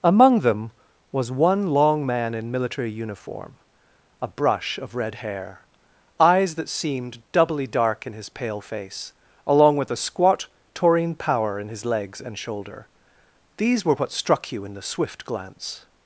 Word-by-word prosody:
Among 230 +8 +8
them 110 - 0 0.4
was 130 -2 -2
one 180 +7 +3
long 150 +1 +4
man 120 -2 -1
in 115 0 -6
military 125 -1 -3
uniform. 110 -2 -10 0.7
A - - -3
brush - - -1
of - - -11
red 110 -3 -4
hair, 100 -4 -9 0.6
eyes 175 +1 +6
that 160 - -6
seemed 125 -6 -4
doubly 160 -5 +3
dark 115 +1 0
in 125 - -9
his 105 -1 -11
pale 110 -4 -6
face, 100 -2 -9 0.3
along 145 +1 +7
with 135 - -2
a - - -1
squat, 180 +10 +2 0.3
taurine 170 -1 +3
power 105 -8 -1
in 105 +1 -9
his 110 0 -10
legs 105 -4 -3
and 120 -6 -11
shoulder; 105 -3 -9 0.7
these 230 -1 +1
were 150 -3 +4
what - - -3
struck - - 0
you 100 - -7
in 100 - -12
the 100 - -13
swift - - -5
glance. - - -8
125 Hz, 160 wpm, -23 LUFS, 110-160 Hz, 0.7 s, Among